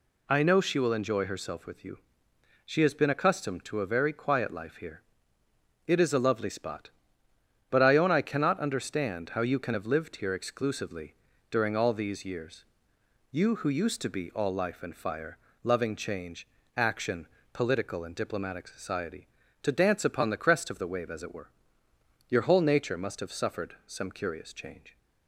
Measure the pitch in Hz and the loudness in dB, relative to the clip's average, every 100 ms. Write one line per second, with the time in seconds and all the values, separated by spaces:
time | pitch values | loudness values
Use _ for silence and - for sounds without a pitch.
0 | _ _ - 143 156 190 185 143 123 113 | _ _ 0 4 6 6 4 2 2 0
1 | 104 101 95 95 - 85 - 90 95 98 | 0 0 0 -4 -6 -8 -10 -12 -12 -14
2 | _ _ _ _ _ _ - - 156 - | _ _ _ _ _ _ -4 4 4 4
3 | 143 135 185 175 - 87 - 107 95 117 | 2 4 2 2 -6 -8 -6 -4 0 0
4 | 147 151 - 135 107 82 82 - 85 80 | 0 -2 0 0 0 -6 -12 -12 -14 -14
5 | _ _ _ _ _ _ _ _ - 170 | _ _ _ _ _ _ _ _ 0 4
6 | 165 131 131 123 104 - 80 78 - _ | 4 4 4 2 -4 -6 -10 -10 -14 _
7 | _ _ _ _ _ _ _ 131 131 147 | _ _ _ _ _ _ _ 6 8 6
8 | 180 160 - 143 156 190 147 135 - 151 | 6 2 0 0 2 2 -2 -4 -4 -4
9 | 131 85 85 113 120 135 - 110 104 147 | -4 -6 -6 -2 0 0 0 -4 0 0
10 | 160 - 98 92 - - 139 - 90 82 | 0 -6 -4 -4 -6 -4 -4 -2 -8 -8
11 | 78 _ _ _ _ 117 107 107 120 107 | -12 _ _ _ _ 0 2 4 2 2
12 | 104 98 95 90 80 - _ _ _ _ | -4 -4 -6 -8 -10 -18 _ _ _ _
13 | _ _ _ 139 214 226 151 139 220 - | _ _ _ 0 0 2 0 0 -2 -2
14 | 107 95 85 - 101 95 90 - 87 - | -4 -4 -6 -2 -2 0 -4 -6 -12 -6
15 | 95 80 80 - _ _ 117 120 117 101 | -6 -6 -10 -14 _ _ 0 2 2 -4
16 | - 98 87 85 - _ _ - 113 - | -6 -6 -8 -14 -18 _ _ 0 0 0
17 | - 90 80 _ _ - 120 127 101 90 | -6 -6 -10 _ _ -2 0 0 0 -6
18 | 82 87 107 104 95 90 - - - 90 | -8 -6 -6 -4 -4 -8 -12 -16 -6 -4
19 | 85 82 _ _ _ _ - 135 190 202 | -4 -12 _ _ _ _ -2 2 2 4
20 | 143 - 113 104 - 165 - 95 90 90 | 0 0 0 2 2 2 0 -6 -6 -6
21 | 82 80 85 80 71 _ _ _ _ _ | -6 -10 -10 -12 -16 _ _ _ _ _
22 | _ _ _ 120 127 185 151 143 - 87 | _ _ _ 0 6 6 6 4 2 -4
23 | 98 - 95 - 113 - 82 - _ - | -4 -6 -10 -2 -4 -2 -10 -12 _ -8
24 | 95 - 98 80 - - 76 76 - _ | -8 -4 -6 -6 -12 -14 -14 -16 -20 _
25 | _ _ | _ _